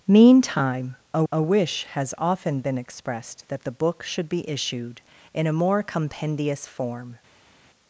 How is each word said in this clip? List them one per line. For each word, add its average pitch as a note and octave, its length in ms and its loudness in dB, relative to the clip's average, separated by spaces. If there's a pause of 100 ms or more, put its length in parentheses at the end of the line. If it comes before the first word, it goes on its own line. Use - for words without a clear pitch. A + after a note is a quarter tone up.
Meantime D3 880 6 (180)
a D#3+ 180 2
a D#3+ 100 0
wish E3+ 520 0
has - 260 -4
often E3 400 -2
been C3 180 -4
expressed - 720 -10
that - 160 -10
the - 80 -6
book E3 320 -4
should E3 260 -8
be F3 200 -4
issued A#2+ 520 -8 (320)
in D#3+ 140 -2
a D#3 60 0
more F#3 280 0
compendious D3+ 880 -4
form. A#2+ 500 -8 (720)